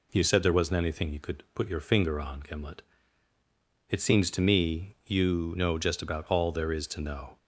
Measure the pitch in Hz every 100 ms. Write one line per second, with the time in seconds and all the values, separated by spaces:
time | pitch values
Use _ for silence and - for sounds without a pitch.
0 | _ - 85 101 90 87 78 90 85 76
1 | 78 73 - 76 - - 107 82 - 110
2 | 82 76 69 69 69 78 71 - _ _
3 | _ _ _ _ _ _ _ _ _ 95
4 | - 110 92 - 92 101 82 82 98 -
5 | _ 95 92 87 82 87 87 82 82 80
6 | 78 78 - 90 85 82 80 80 78 -
7 | 73 71 - -